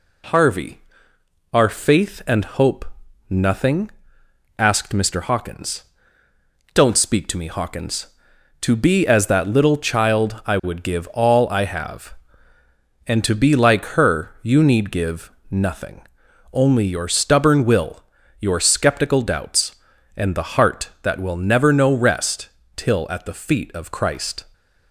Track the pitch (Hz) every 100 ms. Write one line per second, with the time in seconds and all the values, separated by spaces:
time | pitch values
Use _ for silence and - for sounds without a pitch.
0 | _ _ - 165 156 90 60 - _ _
1 | _ _ _ _ _ 117 110 - - 151
2 | 202 - - 110 98 - 135 - - -
3 | - _ _ 95 95 95 131 160 214 -
4 | _ _ _ _ _ - 107 104 - 101
5 | 95 87 - 120 - - - - _ _
6 | _ _ _ _ _ _ _ - 131 101
7 | - 104 80 92 82 98 82 85 85 -
8 | - _ _ _ _ _ - 113 160 196
9 | 170 110 98 95 90 123 151 147 - 117
10 | 110 110 110 107 - 98 90 87 90 87
11 | 85 - 117 120 120 101 98 87 73 -
12 | - - _ _ _ _ _ _ _ _
13 | - 113 - 107 135 147 117 107 - -
14 | 131 80 - - 113 139 156 113 101 90
15 | 82 82 - _ - 98 98 - - -
16 | - _ _ _ - - 135 127 101 87
17 | 87 - - 143 151 147 117 110 76 -
18 | _ _ _ _ 101 87 - - 143 -
19 | 139 135 107 78 - - - _ _ _
20 | _ - 101 85 80 - 107 - - _
21 | 98 87 92 87 95 120 147 143 135 131
22 | 120 85 - - - _ _ - - 98
23 | 78 87 - - - 139 - 85 82 -
24 | 95 73 - - - _ _ _ _